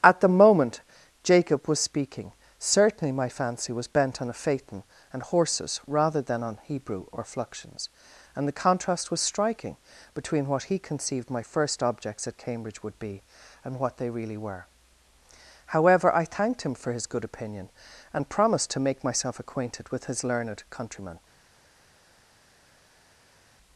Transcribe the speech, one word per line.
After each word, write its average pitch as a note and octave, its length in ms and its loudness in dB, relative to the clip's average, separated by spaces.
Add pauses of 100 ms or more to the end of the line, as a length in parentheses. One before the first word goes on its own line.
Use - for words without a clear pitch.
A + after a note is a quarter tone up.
At F3+ 180 8
the G3 80 8
moment F#3 520 8 (400)
Jacob E3+ 460 4
was D#3 120 0
speaking, - 520 -4 (260)
certainly G3+ 540 2
my C3 180 -2
fancy B2 460 -4
was A#2 160 -6
bent C3+ 320 2
on B2 80 -4
a A#2 40 -8
phaeton B2+ 520 -4 (280)
and C3 80 -6
horses, - 680 -2
rather D3+ 340 2
than A#2+ 240 -4
on A2 180 -6
Hebrew B2+ 500 -8
or - 120 -10
fluxions, - 640 -10 (460)
and C#3 120 -2
the C#3+ 120 -6
contrast F3+ 500 0
was E3+ 120 -4
striking, G#3 560 -4 (360)
between D3 320 -2
what C#3 200 -2
he F#3+ 120 -2
conceived C3+ 540 -6
my A#2+ 100 -4
first D3 420 -2
objects A2+ 460 -4
at A#2 80 -10
Cambridge A#2 480 -8
would G#2+ 160 -10
be, G#2 240 -10 (400)
and C3 160 -8
what B2+ 160 -2
they B2 140 -4
really A2 280 -6
were. G2+ 300 -10 (1000)
However, F3 460 6
I E3 120 2
thanked A3+ 380 -4
him C3+ 100 -2
for A#2+ 180 -6
his A#2 140 -6
good A2+ 180 -4
opinion, G#2 460 -10 (420)
and C#3+ 160 -4
promised G#3 440 2
to - 80 -2
make C3+ 220 0
myself B2+ 380 -4
acquainted - 480 -8
with - 160 -6
his - 200 -6
learned A#2 460 -2
countryman. F#2+ 500 -12 (2500)